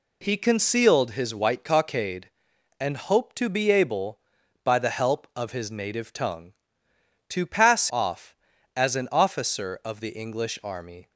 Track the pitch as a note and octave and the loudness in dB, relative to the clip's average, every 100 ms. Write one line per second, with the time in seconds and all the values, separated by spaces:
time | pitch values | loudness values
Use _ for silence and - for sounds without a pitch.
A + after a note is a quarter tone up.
0 | _ _ G3+ G3+ A#3+ A3+ - A#3+ A#3+ D3+ | _ _ -4 0 2 2 2 6 6 6
1 | A#2+ A2 A#2+ A2 G#2+ B2 - D#3 D#3 C3 | 4 -2 -4 0 0 0 2 2 2 -2
2 | G2+ F#2 - _ _ _ _ _ C#3 C#3 | -4 -6 -12 _ _ _ _ _ -6 -6
3 | - G#3 - - A#3+ F#3+ G#3 G3+ D#3 G#2 | 2 2 2 -6 -2 0 2 4 2 -2
4 | G2 - _ _ _ _ - B2 A#2 A2 | -6 -10 _ _ _ _ 0 2 0 0
5 | C3 D3 - - A#2 B2+ G#2+ G#2+ G2+ A2+ | 0 0 -4 -10 -6 -6 -8 -8 -6 -6
6 | A2+ - A#2 E2 F2 _ _ _ _ _ | -10 -6 -6 -6 -14 _ _ _ _ _
7 | _ _ _ F3+ F3+ G3 A3+ A#3 - A#2+ | _ _ _ -6 -4 4 4 4 0 0
8 | G2 E2+ - _ _ _ _ - C3 C3 | -2 -4 -16 _ _ _ _ -2 0 0
9 | B2 D3 F#3+ - B2 - F#2+ F#2 A2+ G#2 | -2 2 2 0 -4 -4 -6 -8 -10 -8
10 | A2 A2 A2 A2 A2+ - G2+ F2+ F2 F2 | -8 -8 -10 -6 -6 -6 -8 -10 -12 -18
11 | F2 | -20